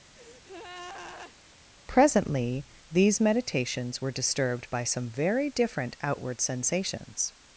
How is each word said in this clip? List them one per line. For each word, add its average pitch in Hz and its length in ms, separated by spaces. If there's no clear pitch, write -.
Presently 143 760
these 196 300
meditations 131 800
were 131 120
disturbed 123 580
by 120 140
some 123 260
very 208 400
different 156 500
outward 131 400
sensations. - 920